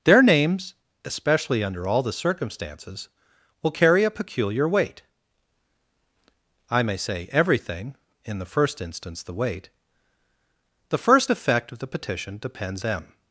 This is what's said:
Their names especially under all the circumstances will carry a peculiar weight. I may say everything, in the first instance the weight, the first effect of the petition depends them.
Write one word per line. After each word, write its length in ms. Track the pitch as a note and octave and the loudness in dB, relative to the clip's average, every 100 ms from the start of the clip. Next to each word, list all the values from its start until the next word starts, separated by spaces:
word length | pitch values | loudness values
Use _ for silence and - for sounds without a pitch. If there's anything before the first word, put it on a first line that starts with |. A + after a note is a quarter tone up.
Their 180 | - A3 | 8 8
names 540 | B3+ D3+ D3+ F#3 - _ _ _ | 8 6 4 -2 -6 _ _ _
especially 580 | - - - D#3 - A#2+ | -12 -6 0 0 0 -2
under 240 | G2+ F2+ F#2 | -2 -4 -2
all 160 | A#2 | 0
the 100 | A#2+ | -2
circumstances 960 | - E3+ F3+ A#2+ - D#2 D2+ - G2 - _ _ _ _ _ | -2 -4 -2 -8 -8 -12 -12 -16 -16 -18 _ _ _ _ _
will 100 | D#3+ | -4
carry 320 | D#3 E3 F3+ | 4 4 6
a 80 | G#3+ | 2
peculiar 560 | A3 G3+ - G2+ A2 D3+ | -4 -8 -4 -2 0 0
weight. 360 | G3+ C#3 - _ _ _ _ _ _ _ _ _ _ _ _ _ _ _ _ _ | 0 -2 -8 _ _ _ _ _ _ _ _ _ _ _ _ _ _ _ _ _
I 140 | A#2+ | 0
may 140 | A2+ G2 | 0 -2
say 300 | - F#2 F2+ | -6 -8 -2
everything, 640 | C#3 F3 C3 - E2+ A#2+ - _ _ | 0 2 0 -2 -10 -10 -16 _ _
in 160 | - G2+ | -10 -8
the 60 | |
first 360 | F#2 - D3 - | -4 0 0 -2
instance 420 | F2 - F2 D#2+ | -12 -10 -14 -14
the 100 | - | -12
weight, 360 | F2+ B2 E2 - _ _ _ _ _ _ _ _ _ _ _ _ | -6 -4 -6 -12 _ _ _ _ _ _ _ _ _ _ _ _
the 80 | D3+ | -4
first 340 | - C4 - | 4 4 4
effect 420 | A#3+ - A#2+ - | -2 0 0 -2
of 80 | A#2+ | -12
the 80 | C3 | -10
petition 500 | - - F2+ - G#2 | -8 -6 -8 -8 -10
depends 460 | - - F#2+ G2 | -12 -8 -8 -6
them. 340 | A2 F#2+ - _ _ | -4 -6 -8 _ _